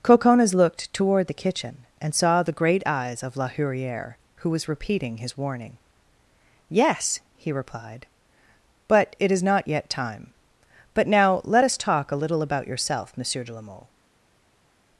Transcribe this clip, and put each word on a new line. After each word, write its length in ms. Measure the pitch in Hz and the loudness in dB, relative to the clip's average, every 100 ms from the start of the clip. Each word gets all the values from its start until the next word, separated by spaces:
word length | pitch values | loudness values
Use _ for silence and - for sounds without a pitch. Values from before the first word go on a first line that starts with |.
Coconnas 500 | - 240 240 240 226 | 8 8 8 6 4
looked 360 | 185 170 - - | 4 4 2 -12
toward 340 | - 196 196 180 | -2 2 2 0
the 60 | |
kitchen, 520 | - 185 - 117 - - _ | -4 -4 -4 -10 -14 -20 _
and 140 | 156 | -4
saw 260 | - 170 175 | 0 2 2
the 100 | 165 | 0
great 300 | 151 165 185 156 | 0 2 2 0
eyes 340 | 143 123 120 | -4 -4 -8
of 160 | 131 131 | -8 -6
La 100 | 127 | -6
Hurière, 680 | - 147 131 131 113 117 - _ _ | -2 -4 -2 -6 -8 -10 -16 _ _
who 120 | 170 | -4
was 180 | 160 - | -4 -4
repeating 500 | 151 - 202 123 113 | -6 -2 -4 -4 -8
his 200 | 120 - | -10 -8
warning. 400 | 139 127 113 117 _ _ _ _ _ _ _ _ _ | -8 -8 -12 -20 _ _ _ _ _ _ _ _ _
"Yes," 500 | 175 294 160 - - _ | 2 2 0 -6 -8 _
he 160 | _ 165 | _ -6
replied, 560 | 139 131 113 113 117 - _ _ _ _ _ _ _ - | -6 -8 -14 -16 -18 -20 _ _ _ _ _ _ _ 2
"but 280 | 214 - - | 4 4 -2
it 120 | 196 | 0
is 120 | 190 | 0
not 240 | 190 196 - | 2 0 0
yet 220 | 151 - | -6 -4
time. 440 | - 120 101 - _ _ _ _ _ _ | -8 -8 -10 -18 _ _ _ _ _ _
But 120 | - 202 | -2 2
now 340 | 202 196 185 | 4 4 2
let 200 | - 226 | 2 4
us 140 | 262 - | 4 0
talk 340 | - 156 143 | 0 0 0
a 60 | 143 | -4
little 260 | 151 165 | -2 -2
about 240 | 147 139 - | -2 -4 -6
yourself, 500 | 127 - 135 101 - | -8 -4 -6 -6 -10
Monsieur 260 | 120 135 | -8 -8
de 100 | 120 | -10
la 80 | 113 | -14
Mole." 300 | 107 92 - _ _ _ _ _ _ _ _ _ _ | -16 -20 -20 _ _ _ _ _ _ _ _ _ _